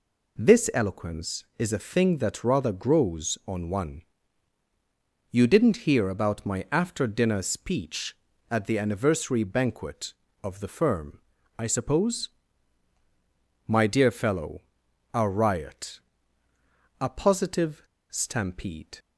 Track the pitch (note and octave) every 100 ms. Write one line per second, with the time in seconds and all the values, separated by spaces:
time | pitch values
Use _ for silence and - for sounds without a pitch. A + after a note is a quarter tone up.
0 | _ _ _ - A#2 A#3 - C3 G2+ -
1 | E2+ D#2+ - - _ - A2+ G2+ - F3+
2 | F#3 D#3+ A2 - A#2 C3+ B2+ F#2+ A#2 D#3+
3 | G#2+ E2 D#2+ - - F#2 E2+ G2 E2 C#2+
4 | _ _ _ _ _ _ _ _ _ _
5 | _ _ _ A#2+ A#2+ G#3 A#3+ F#3 - C3+
6 | F#2+ F#2+ G#2+ G#2 G#2 F#2+ - D3+ F3+ -
7 | A#2 G#2 A#2 G2+ F#2 - - E3+ D#2+ -
8 | - - _ _ _ A#2 G2 G#2+ G#2+ G2+
9 | C#3 D#3 - B2 G#2 B2+ B2+ - D2 -
10 | - _ _ _ G2+ F#2+ G2+ - D#3+ F#2
11 | C#2+ - _ _ _ - A2+ - - D3+
12 | A3 A#3 - _ _ _ _ _ _ _
13 | _ _ _ _ _ _ - A2 G#2+ B2+
14 | B2+ - A2+ F#2 D2 D2 _ _ _ _
15 | _ A#2+ G#2 F#2+ A2 F2+ C#2+ - - -
16 | _ _ _ _ _ _ _ _ _ _
17 | C3 - G3+ F#3+ F#3 - E3 D3+ _ _
18 | _ - - B2 F#2+ - G2+ D#2+ - -
19 | _